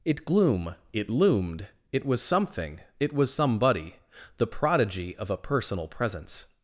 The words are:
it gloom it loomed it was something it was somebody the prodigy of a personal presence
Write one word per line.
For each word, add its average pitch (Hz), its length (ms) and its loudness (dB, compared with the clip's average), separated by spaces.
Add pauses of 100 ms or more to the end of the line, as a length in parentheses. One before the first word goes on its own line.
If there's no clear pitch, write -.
it 151 220 -2
gloom 113 520 2 (180)
it 104 180 -2
loomed 98 600 2 (220)
it 131 140 -2
was 127 160 0
something 90 600 -2 (180)
it 143 120 0
was 143 220 2
somebody 113 680 0 (360)
the 113 100 2
prodigy 101 680 0
of 104 160 -8
a 95 60 0
personal 101 500 -4
presence - 640 -8 (160)